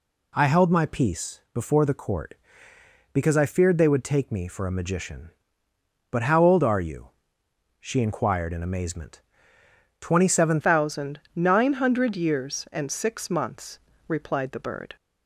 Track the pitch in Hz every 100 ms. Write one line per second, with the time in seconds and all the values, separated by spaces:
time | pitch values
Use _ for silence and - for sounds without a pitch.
0 | _ _ _ 135 139 165 180 175 156 -
1 | 120 85 - - _ 120 - 151 147 135
2 | - 90 - - _ - - - - _
3 | _ 139 156 151 139 - 185 170 156 139
4 | - 143 135 101 87 - 92 92 90 90
5 | - 69 82 _ _ _ _ _ _ _
6 | _ 120 117 160 175 185 131 104 82 64
7 | 60 _ _ _ _ _ _ _ - 135
8 | 110 - 110 90 85 85 85 92 87 85
9 | 73 - _ _ _ _ _ _ _ _
10 | - 170 185 - 160 156 - 160 151 151
11 | 143 143 _ - 180 196 262 262 254 247
12 | 254 196 165 143 135 - - - 139 -
13 | 220 - - 170 117 139 - - _ _
14 | - 156 - 143 135 123 127 65 - -
15 | _ _